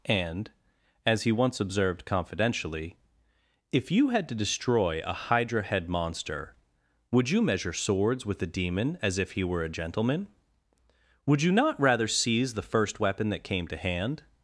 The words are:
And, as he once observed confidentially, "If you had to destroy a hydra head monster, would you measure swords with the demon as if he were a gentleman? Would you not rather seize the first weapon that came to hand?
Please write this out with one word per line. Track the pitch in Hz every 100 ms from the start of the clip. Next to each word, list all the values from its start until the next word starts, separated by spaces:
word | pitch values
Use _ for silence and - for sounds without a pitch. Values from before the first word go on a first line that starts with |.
And, | - 104 85 85 110 _ _ _ _ _ -
as | 110
he | 117
once | 110 127 -
observed | 98 101 95 87 -
confidentially, | 98 85 85 113 117 82 78 82 - _ _ _ _ _ _ _
"If | 135 -
you | 190 277
had | 233 170
to |
destroy | 117 104 - - 117 90 80
a | 87
hydra | 87 - 120 120 117
head | 98 98 85
monster, | 87 82 82 - 76 73 _ _ _ _ _ _
would | 123 123
you | 202
measure | 196 95 90
swords | - - 98 104 127
with | 104 95
the | 85
demon | 95 90 90 127 175
as | 104 92
if | 90
he | -
were | 90 87
a | 80
gentleman? | 82 82 - 117 156 202 _ _ _ _ _ _ _ _ _ -
Would | 143
you | 170
not | 196 311 294
rather | 135 120 110
seize | - - 113 131
the | 107
first | - 113 104 -
weapon | 101 98 107
that | 92
came | - 95 82
to | 87
hand? | 92 87 107 156 - _